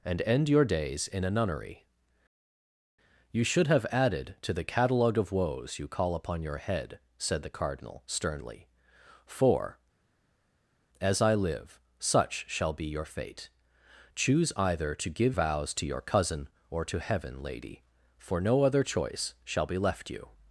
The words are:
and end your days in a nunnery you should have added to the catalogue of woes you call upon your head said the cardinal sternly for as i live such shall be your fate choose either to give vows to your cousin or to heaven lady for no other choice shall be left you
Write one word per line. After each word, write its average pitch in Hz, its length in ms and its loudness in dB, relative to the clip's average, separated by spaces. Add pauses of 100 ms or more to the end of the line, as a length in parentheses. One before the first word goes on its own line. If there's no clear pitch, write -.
and 90 200 -2
end 143 260 2
your 147 160 6
days 78 420 -2
in 95 160 -2
a 92 80 0
nunnery 98 540 -2 (1500)
you 117 120 4
should 170 220 4
have 143 260 4
added 113 480 0
to - 100 -4
the 85 140 -2
catalogue 120 520 2
of 98 140 0
woes 76 480 -2
you 73 80 -8
call 90 280 -2
upon 82 280 -4
your 73 140 -6
head 73 420 -6 (180)
said 78 260 -2
the - 60 -8
cardinal 69 560 -6
sternly - 600 -6 (580)
for 67 540 2 (1200)
as 98 180 2
i 110 140 6
live 82 480 -2 (180)
such - 480 0
shall 80 240 -2
be 78 140 -6
your 76 180 -4
fate - 460 -10 (680)
choose 156 380 2
either 82 400 0
to - 140 -6
give 120 280 2
vows 78 440 0
to 85 120 -4
your 65 140 -4
cousin 80 460 0 (240)
or 82 140 -2
to - 160 -4
heaven 73 420 -4
lady 62 400 -10 (340)
for - 220 -2
no 117 240 4
other 139 220 4
choice - 580 -2
shall - 240 -2
be 90 120 -2
left 95 320 -2
you - 200 -12 (200)